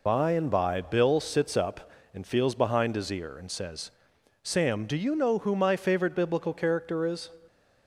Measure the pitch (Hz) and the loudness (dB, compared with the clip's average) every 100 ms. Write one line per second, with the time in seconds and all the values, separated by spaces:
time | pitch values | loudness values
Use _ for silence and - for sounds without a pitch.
0 | 104 120 160 170 151 98 90 92 87 117 | 2 2 2 0 2 2 2 -2 0 4
1 | 123 151 - 147 143 117 90 - - - | 4 4 2 0 2 0 -2 -6 -20 -20
2 | _ 95 95 120 131 117 113 120 117 107 | _ -14 -2 2 2 2 2 2 2 -2
3 | 92 98 80 69 90 - 90 80 - _ | -4 -6 -6 -12 -12 -8 -8 -10 -14 _
4 | _ _ _ _ - 185 151 107 107 147 | _ _ _ _ -4 2 2 0 -2 -2
5 | 233 311 254 220 208 196 190 185 - 185 | -2 0 0 0 0 2 2 2 2 2
6 | 220 185 175 170 165 160 165 165 165 165 | 0 0 0 0 -2 -2 0 0 -2 -2
7 | 165 170 - - - _ _ _ | -2 -4 -10 -20 -20 _ _ _